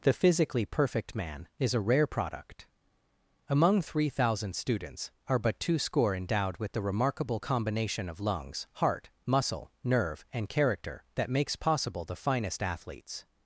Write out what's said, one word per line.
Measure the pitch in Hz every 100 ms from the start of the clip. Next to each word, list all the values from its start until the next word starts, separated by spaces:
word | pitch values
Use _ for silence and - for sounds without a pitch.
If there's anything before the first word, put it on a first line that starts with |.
The | -
physically | - 185 170 160 127
perfect | 104 - 139 120 -
man | 107 82 71 - _
is | 123
a | 120 98
rare | 135 151
product. | - 82 - - - - _ _ _ _ _ _ _ -
Among | 143 170 208
three | - 156 151
thousand | - 120 107 104
students | - - 107 76 - - _ -
are | 127
but | 110 -
two | - 165
score | - 151 110
endowed | 92 92 107 95 90
with | 107
the | 113
remarkable | 101 101 131 - 139 113
combination | - 127 110 107 110 - 92
of | 82
lungs, | 104 90 67 - -
heart, | - 151 - - _ -
muscle, | 135 - 78 - _
nerve, | 123 123 85 76 -
and | 120 104
character, | - 139 98 - - _
that | - 113
makes | 131 147
possible | - - 151 - 92
the | 82
finest | 90 - 131 101 -
athletes. | 95 85 - 69 - - - _